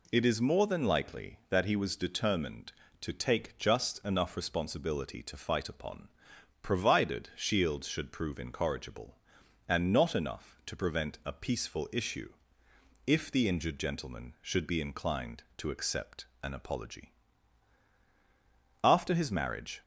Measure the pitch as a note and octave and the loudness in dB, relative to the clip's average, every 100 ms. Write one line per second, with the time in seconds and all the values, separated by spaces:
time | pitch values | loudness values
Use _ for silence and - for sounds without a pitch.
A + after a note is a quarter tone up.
0 | - A#2+ A#2+ A2 B2+ F3+ G#3 F3+ A#2+ D#2 | 2 4 4 4 2 4 2 2 4 2
1 | - B1 G1+ - _ F#2 F#2 G#2 G2 - | 2 -10 -12 -16 _ 2 4 0 0 0
2 | F2+ - A2 F#2 C2+ A1 - - - - | -2 0 0 0 -2 -8 -16 -20 -20 -10
3 | - - - A2+ - - G#2 B2 - - | -8 -4 2 2 0 -2 2 4 2 -4
4 | G#2 F#2 F2 - - E2+ D2+ - D#2+ D2 | 0 0 0 -2 -2 -2 -2 -4 -2 -2
5 | C2 A#1 - - - D#2 - - - - | -4 -8 -12 -10 -2 -2 -2 -10 -12 -12
6 | - _ - - - _ - F#2+ G#2 E3+ | -18 _ -20 -20 -20 _ -2 4 6 6
7 | D2+ A#1+ - - - G#2 E2+ C#2+ - - | 4 -2 -8 -6 0 4 2 0 -4 -6
8 | C#2+ - D#2+ C#2 B1 - E2 C2+ - A1 | -6 -4 -4 -4 -10 -2 -2 0 -8 -12
9 | A1 - _ - - _ - F2 F2 A2+ | -16 -18 _ -20 -20 _ 0 2 4 4
10 | E3 G#2 C#2+ G#1+ - - - - F2+ D#2 | 4 2 -2 -6 -14 -16 -14 -2 0 0
11 | D2+ - C#2+ - - A#2+ - D#2 D2 A#2+ | -2 -4 -10 -6 -4 -2 -2 -4 -4 -4
12 | - - G#1 - _ _ _ - _ _ | -4 -6 -10 -16 _ _ _ -20 _ _
13 | - D#3 - C3+ A2 F2 D#2+ C#2+ D2+ C#2 | 0 0 2 2 2 2 -2 -2 -4 -4
14 | C2+ A#1+ A#1+ - - F#2+ D#2+ E2 C#2+ - | -8 -10 -12 -14 -2 -2 0 -2 -2 -4
15 | E2+ C#2 A#1+ A#1 - - D2+ C2+ - C2 | -2 -2 -4 -12 -16 -8 -6 -2 -2 -2
16 | - - - _ C#2+ C2+ - C2+ A1+ - | -6 -14 -18 _ -8 -8 -6 -6 -6 -14
17 | - _ _ _ _ _ _ _ _ _ | -16 _ _ _ _ _ _ _ _ _
18 | _ _ _ _ _ _ _ _ A#2+ F3 | _ _ _ _ _ _ _ _ 6 6
19 | - F3 D3 F2+ C2 A1 A#1 - | 4 0 2 0 0 -4 -8 -12